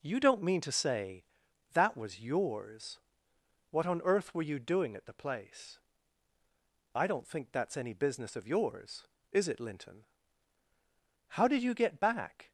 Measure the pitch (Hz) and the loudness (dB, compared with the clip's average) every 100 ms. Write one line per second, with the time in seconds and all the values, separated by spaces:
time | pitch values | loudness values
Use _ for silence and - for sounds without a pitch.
0 | 147 240 269 233 170 185 143 - 151 117 | -2 6 6 6 2 2 2 0 2 0
1 | 95 92 _ _ _ _ _ 165 202 135 | -2 -10 _ _ _ _ _ 2 2 2
2 | 107 92 113 165 180 104 101 110 - - | -10 -10 -2 0 0 -2 -8 -14 -14 -16
3 | _ _ _ _ _ _ _ 151 165 170 | _ _ _ _ _ _ _ 0 2 2
4 | 175 196 - 170 156 143 117 185 147 101 | 4 4 2 -4 -2 -4 0 0 0 -4
5 | - - 143 123 95 - - - _ _ | -12 -8 -6 -6 -8 -18 -18 -20 _ _
6 | _ _ _ _ _ _ _ _ _ 120 | _ _ _ _ _ _ _ _ _ -2
7 | 185 156 - 160 127 131 110 143 120 104 | 0 -2 -6 -10 -4 -4 -4 -6 -8 0
8 | 143 131 113 - 104 180 180 95 98 - | -2 -2 -8 -8 -2 0 0 -4 -14 -16
9 | - _ _ 196 180 113 117 95 - 98 | -18 _ _ 0 0 -4 -6 -10 -16 -20
10 | _ _ _ _ _ _ _ _ _ _ | _ _ _ _ _ _ _ _ _ _
11 | _ _ _ - 240 269 247 233 233 156 | _ _ _ 2 4 4 2 2 0 2
12 | 208 233 92 - - | 0 0 -6 -12 -20